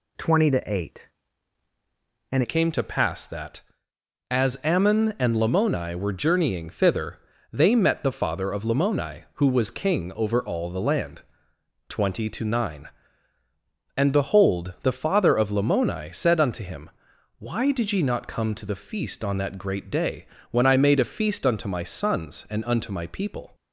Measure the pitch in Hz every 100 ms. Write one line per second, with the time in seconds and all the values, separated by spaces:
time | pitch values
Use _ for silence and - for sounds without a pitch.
0 | _ - - 160 156 131 - 101 82 -
1 | - _ _ _ _ _ _ _ _ _
2 | _ _ _ 131 120 160 165 160 110 -
3 | 107 80 - 80 76 - _ _ _ _
4 | _ _ _ 127 135 123 151 175 202 214
5 | 220 - 123 113 110 165 233 95 85 87
6 | 101 95 151 180 151 90 85 - 180 87
7 | 78 - _ _ _ 113 170 240 165 -
8 | 135 - 85 85 95 98 110 120 196 185
9 | 80 78 - - 139 127 110 - 196 143
10 | 87 98 107 117 - 85 87 92 113 151
11 | 73 73 _ _ _ _ _ _ _ -
12 | 98 95 110 - 110 117 104 76 73 _
13 | _ _ _ _ _ _ _ _ _ -
14 | 143 143 135 208 156 90 87 - 127 -
15 | 156 196 185 110 104 101 107 208 233 82
16 | 78 - 170 170 139 - 87 76 78 _
17 | _ _ _ _ 110 175 277 277 208 196
18 | 135 120 - - 110 104 98 98 - 208
19 | 117 - 101 98 95 98 98 98 - 147
20 | 156 76 - - - 120 135 131 143 139
21 | 120 - 110 - 135 110 101 90 90 -
22 | 208 143 80 - - 107 120 117 107 92
23 | 85 - 202 - 69 - _